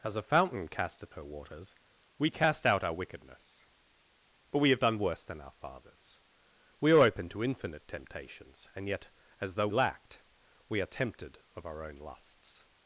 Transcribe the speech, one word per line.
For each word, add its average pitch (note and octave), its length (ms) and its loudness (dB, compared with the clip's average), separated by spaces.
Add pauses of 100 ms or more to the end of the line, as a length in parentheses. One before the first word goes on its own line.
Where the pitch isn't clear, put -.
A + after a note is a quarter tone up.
As G#2+ 120 -4
a G#2+ 80 -4
fountain D3 440 2
casteth - 480 -8
her D#2 120 -12
waters, D2 500 -14 (440)
we D#3 120 0
cast D#3 360 0
out G2+ 180 4
our E2 100 0
wickedness, - 720 -12 (840)
but C#3+ 100 2
we C#3+ 100 8
have B2 100 6
done A2+ 180 4
worse F2+ 260 0
than D#2 180 -12
our C2+ 100 -16
fathers. - 680 -16 (600)
We D3+ 120 6
are D#3 100 12
open G2 280 4
to G#2 140 -4
infinite G2+ 440 -6
temptations, C2+ 840 -14
and G2 140 -8
yet, G2 220 -4 (300)
as F#2+ 160 -4
though G#2 140 2
lacked, G#2+ 540 -2 (440)
we G#2+ 140 0
are F2+ 40 0
tempted F#2 520 -6 (180)
of - 100 -14
our D#2+ 180 -8
own D2+ 120 -10
lusts. - 720 -16 (200)